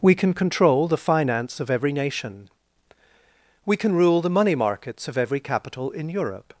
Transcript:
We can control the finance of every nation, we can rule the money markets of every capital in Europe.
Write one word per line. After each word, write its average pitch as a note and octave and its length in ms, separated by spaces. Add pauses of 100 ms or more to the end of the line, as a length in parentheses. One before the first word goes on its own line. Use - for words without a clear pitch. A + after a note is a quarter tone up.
We F#3 120
can F#3 180
control E3 540
the D#3+ 100
finance C3 640
of C3 100
every C3 220
nation, C3 580 (1160)
we G3+ 100
can G#3 160
rule E3+ 300
the F3+ 80
money F#3+ 240
markets A2 520
of B2+ 80
every B2+ 240
capital B2+ 520
in D#3+ 180
Europe. C3+ 360 (140)